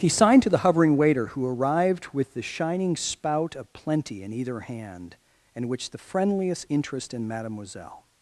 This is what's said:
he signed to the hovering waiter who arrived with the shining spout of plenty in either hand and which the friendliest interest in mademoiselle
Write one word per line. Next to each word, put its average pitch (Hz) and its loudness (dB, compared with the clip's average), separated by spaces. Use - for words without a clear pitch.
he 180 4
signed 226 8
to 214 2
the 170 4
hovering 165 6
waiter 143 4
who 127 -4
arrived 151 0
with 139 -2
the 117 -8
shining 175 -2
spout 156 -4
of 131 -16
plenty 139 -4
in 101 -10
either 120 -6
hand 98 -12
and 120 -6
which 123 -6
the - -16
friendliest 190 -2
interest 143 -4
in 113 -6
mademoiselle 107 -10